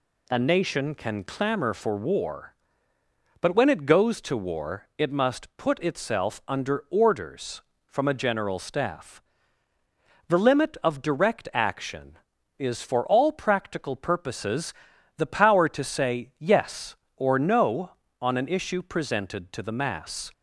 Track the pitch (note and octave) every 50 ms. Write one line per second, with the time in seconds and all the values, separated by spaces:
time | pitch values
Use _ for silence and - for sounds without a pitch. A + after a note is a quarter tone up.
0 | _ _ _ _ _ _ B2 A#2+ B2 C#3+ F3 F#3 F#3 - - C#3+ C3+ D3 D3 -
1 | - A#2 G#2+ G#2 F#2 - - - G3+ G#3+ A3+ G3+ C#3 A2+ G2 - - A2+ G#2 G2+
2 | G#2 C#3+ G3+ F3 F#2+ D#2 D2 C#2+ - - _ _ _ _ _ _ _ _ _ _
3 | _ _ _ _ _ _ _ _ - F3 F3 G#3+ B3+ D4 C4+ E3+ C#3+ C3+ D#3 F#3
4 | G#3 A#3 G#3+ - - - D3 A2 F#2+ F2+ E2 D#2+ D2 D2+ F#2 G2+ - _ _ -
5 | D3+ C3+ C#3 C#3 C3 B2+ B2 - - - _ - - C4+ C#4+ - - F3 - -
6 | - - A#2 G2 F2+ G#2+ - - _ - C3+ C3+ C3 B2+ C#3+ C3+ - _ - G3+
7 | A3+ A3+ F#3 A2+ F2 C#2+ C2 - - - - - _ _ _ _ _ _ - -
8 | C3+ C#3+ C#3 A#2+ C3+ B2 A2+ A2 G#2+ G2+ F#2+ F2+ - - - D3 C3 G#2 D#2+ -
9 | - - - - _ _ _ _ _ _ _ _ _ _ _ _ _ _ _ _
10 | _ _ _ _ _ _ E3+ F3 G#3 B3+ C#4 C#4+ D#4 - - - - D#3+ D3+ C3+
11 | - D#3 C#3+ C3 F#3 A3 A3+ - - - - B2 A2+ G2+ - - - - - D#2
12 | C#2+ C#2 D#2+ _ _ _ _ _ _ _ _ _ C#3 B2 A#2+ - - - C3+ A#2+
13 | - - F#3+ A#3 C#4+ D#4 D4 - - G#3+ G3+ F#3+ - - - E3+ - D3 B2+ -
14 | - - F3 E3+ _ C3+ A2 - - G2+ A2 D3+ E3+ - - - - _ _ _
15 | _ _ _ - D#3 - - - G3+ A3 G#3 F#3 E3+ D3 - - C3+ - - -
16 | C#3 B2+ B2 B2 A2+ - _ _ D#3 E3 G#3 D3 - - - - - - - _
17 | _ _ _ _ C3+ C3 C3 C3 C#3+ F3 A3+ A#3+ G3+ A#2 G#2+ D#3 F#3 - _ _
18 | _ _ _ _ B2 B2 B2 B2+ C3+ - F3+ F#3+ - - F#3 F3+ F3+ _ - F3
19 | D3 - B2 G#2 G2 F#2 - G2+ F2 - - - G2+ A2+ A2 B2 C#3 C3 G2 D#2
20 | - - - - - - _ _